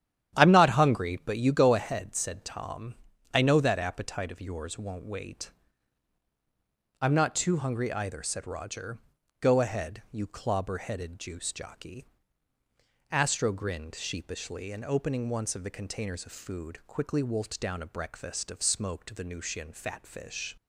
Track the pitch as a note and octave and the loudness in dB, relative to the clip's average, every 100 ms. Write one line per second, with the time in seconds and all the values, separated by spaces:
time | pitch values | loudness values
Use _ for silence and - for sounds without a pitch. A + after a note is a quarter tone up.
0 | _ _ _ - D#3 F#3 D#3+ A#2+ D3+ A2+ | _ _ _ 8 10 12 10 8 6 4
1 | F2 F2+ - G#2+ B2+ D3 C3 A2 - G#2+ | 0 -4 -4 0 2 6 6 6 0 -6
2 | G2 - - F#2+ - - - - A#2 - | -6 -6 -6 -8 -10 -10 -10 -10 -12 -14
3 | - _ _ B2 C3 D3+ C3+ F#2 F2+ - | -20 _ _ 4 6 6 6 2 -2 -4
4 | G#2 - F2+ F2+ F#2 E2+ E2 - G2+ F2+ | -8 -6 -6 -8 -8 -8 -8 -8 -8 -8
5 | G#2+ G2 F#2+ - - _ _ _ _ _ | -8 -8 -10 -12 -16 _ _ _ _ _
6 | _ _ _ _ _ _ _ _ _ _ | _ _ _ _ _ _ _ _ _ _
7 | C3+ D3+ D#3 - F3+ E3+ C3 A#2 B2 G#2+ | 4 4 4 2 0 0 0 -2 -2 -2
8 | G2+ E2 - G2+ F#2 F2 G#2 - G2 A#2 | -4 -6 -6 -6 -6 -8 -8 -10 -10 -12
9 | _ _ _ _ C3 B2+ A#2 G#2+ D#2+ - | _ _ _ _ 6 6 4 -2 -6 -8
10 | - A2+ G2+ - A#2+ G2 F#2 F#2 - G2 | -12 -8 -8 -4 0 0 -2 -6 -6 -8
11 | E2+ F2 - E2+ - - - - E2 A2 | -8 -10 -12 -8 -8 -8 -12 -14 -14 -14
12 | - _ _ _ _ _ _ _ _ _ | -18 _ _ _ _ _ _ _ _ _
13 | _ D3 C#3+ - A#2+ G2 G#2 E2+ D#2 - | _ 0 0 2 0 0 -4 -4 -8 -10
14 | - F#2 - F2+ - F2+ F#2+ G2+ A#2 C#3 | -8 -8 -8 -10 -8 -8 -8 -8 -2 -2
15 | D3+ C3 A#2 A#2 A2 G2+ F#2 - G2 - | 0 -2 -2 -2 -4 -6 -8 -8 -8 -6
16 | G#2+ F2 - - - F#2 D#2+ - - - | -6 -6 -10 -14 -8 -8 -8 -14 -10 -6
17 | D3 D3+ B2+ A2+ G#2+ - G2 F2+ D#2 F2 | -2 0 0 -2 -4 -6 -4 -6 -8 -8
18 | D#2+ - E2+ - - F2 - - G2 E2+ | -8 -8 -10 -8 -8 -2 -2 0 -2 -4
19 | - G#2+ F2+ E2+ - - D#2 - - - | -10 -10 -8 -8 -8 -8 -10 -10 -10 -10
20 | - - - - - - | -14 -14 -12 -10 -10 -12